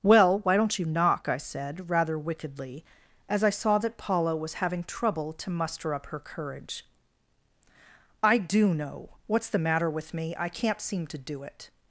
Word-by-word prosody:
"Well, 200 -2 +9
why 185 -2 +3
don't 215 0 +3
you 180 - -2
knock?" 165 +2 +2
I - - +1
said, 145 +5 -8
rather 165 -2 +2
wickedly, 150 -3 -8 0.4
as 210 +1 0
I 215 - +7
saw 210 +1 +3
that 230 +1 -3
Paula 170 -4 0
was 160 0 -5
having 180 -1 -2
trouble 160 -6 -2
to 160 - -9
muster 165 -2 -3
up 140 -1 -6
her 150 - -7
courage. 145 -1 -9 1.3
"I 215 +2 +7
do 205 -1 +3
know 150 -3 -7
what's 225 +1 0
the 210 - +2
matter 165 -1 +2
with 155 0 -6
me; 165 0 -4
I 175 - -2
can't 215 +3 -1
seem 195 -6 -4
to 150 - -9
do 140 0 -9
it." - - -14
170 Hz, 180 wpm, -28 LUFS, 155-205 Hz, 1.3 s, Well